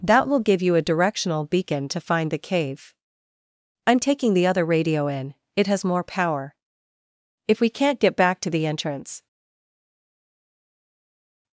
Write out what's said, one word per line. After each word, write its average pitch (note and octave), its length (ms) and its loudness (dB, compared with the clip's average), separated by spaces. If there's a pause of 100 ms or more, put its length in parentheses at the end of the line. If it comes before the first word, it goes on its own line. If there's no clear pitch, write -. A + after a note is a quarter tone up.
That G#3+ 240 2
will C#4 120 2
give G3 240 2
you F3+ 100 2
a E3 80 4
directional E3 640 -2
beacon D3 440 -2
to E3+ 120 -8
find E3 300 -2
the D3 80 -4
cave. D3 560 -6 (880)
I'm B3 140 4
taking C4 340 0
the F3+ 140 4
other F3+ 180 2
radio D#3+ 420 0
in C#3 280 -6 (200)
it G3 120 0
has G3 160 0
more F3+ 200 -2
power. D3+ 520 -4 (920)
If A3 120 2
we A#3 100 2
can't C#4 300 -2
get F#3 160 2
back F#3 260 2
to - 80 -6
the D#3+ 160 -2
entrance D3+ 560 -6 (2250)